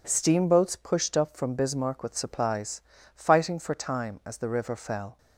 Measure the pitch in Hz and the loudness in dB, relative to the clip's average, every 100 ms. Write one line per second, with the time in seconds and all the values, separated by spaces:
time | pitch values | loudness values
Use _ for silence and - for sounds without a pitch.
0 | - - - 170 180 175 185 - - 175 | -2 0 4 4 6 4 4 -4 -2 -2
1 | - 151 151 - 127 127 135 139 131 131 | 0 0 0 -2 -4 -2 -2 0 -4 -4
2 | 120 - - - 117 107 104 - _ - | -8 -8 -8 -2 -2 -2 -6 -12 _ -20
3 | - _ - 160 165 170 - 151 - 127 | -20 _ 6 6 6 -6 -6 -6 -4 -4
4 | 117 101 - - 117 120 113 117 - 104 | -4 -8 -12 -6 -2 -2 -2 -8 -6 -8
5 | 101 - _ | -8 -16 _